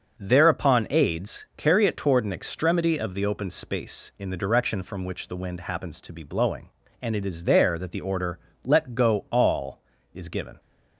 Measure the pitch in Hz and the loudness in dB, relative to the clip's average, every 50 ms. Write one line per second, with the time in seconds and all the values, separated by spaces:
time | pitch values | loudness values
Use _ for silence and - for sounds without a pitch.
0 | _ _ _ - 101 98 127 139 156 165 - - - 143 127 117 107 - 131 165 | _ _ _ -12 0 4 6 8 8 6 4 4 2 4 4 4 2 2 2 2
1 | 143 92 82 82 95 - - - - _ _ - - 151 175 208 220 175 - - | 4 2 0 -4 -4 -6 -8 -8 -10 _ _ 0 2 4 4 4 4 2 0 0
2 | - 147 131 127 107 104 92 - - - - - 151 160 175 175 160 170 160 - | 0 2 2 2 2 0 -4 -4 -6 -8 -6 0 0 2 2 2 2 0 0 0
3 | 113 101 92 98 98 101 104 - 104 92 - - - - - 90 - 117 - - | -2 -4 -2 -2 -2 -2 -2 -2 -4 -4 -4 -6 -4 -4 -4 -6 -4 -6 -6 -6
4 | - - _ - 98 95 92 85 98 95 113 123 117 - - 95 90 - 107 95 | -6 -8 _ -8 -6 -6 -4 -4 0 2 2 2 2 0 -4 -4 -6 -6 -6 -6
5 | 92 92 90 - - - 92 90 92 90 90 87 - - 92 85 - 85 78 - | -6 -6 -6 -8 -8 -8 -6 -6 -4 -4 -6 -6 -6 -6 -6 -6 -6 -8 -10 -10
6 | - - 82 82 78 73 90 101 120 107 80 67 - - _ _ _ _ _ _ | -12 -12 -12 -12 -12 -6 -2 0 0 0 -2 -6 -12 -18 _ _ _ _ _ _
7 | - 117 110 104 95 98 85 82 85 110 156 185 127 92 85 82 90 87 - 95 | -6 -4 -4 -2 -2 -4 -6 -4 0 2 4 4 4 2 0 -2 -4 -6 -6 -6
8 | 76 95 95 92 90 87 87 - _ _ _ _ _ 123 143 160 - 135 117 117 | -4 -2 -2 -2 -2 -4 -6 -8 _ _ _ _ _ 2 2 2 2 0 0 2
9 | 123 113 110 101 - _ - 123 117 95 82 73 67 69 - _ _ _ _ _ | 2 4 2 0 -2 _ 2 4 4 4 4 0 -4 -8 -12 _ _ _ _ _
10 | _ _ _ 92 87 85 - 98 78 65 58 - _ _ _ _ _ _ _ | _ _ _ -10 -10 -6 -4 -6 -6 -6 -12 -20 _ _ _ _ _ _ _